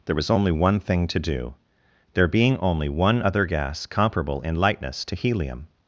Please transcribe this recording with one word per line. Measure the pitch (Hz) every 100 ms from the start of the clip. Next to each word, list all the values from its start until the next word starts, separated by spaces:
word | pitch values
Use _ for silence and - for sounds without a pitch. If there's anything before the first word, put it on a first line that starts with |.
There | -
was | 76 76
only | 98 98
one | 78 90 104
thing | - 90 85
to | 92
do, | 85 67 62 - _ _ _ _ _
there | - 87
being | 110 123 131
only | 92 80 73
one | 71 95 120
other | 107 101
gas | 87 80 69 78
comparable | - - 110 98 73 69
in | 71
lightness | 82 98 - 67 -
to | -
helium. | 92 123 117 71 62 78 _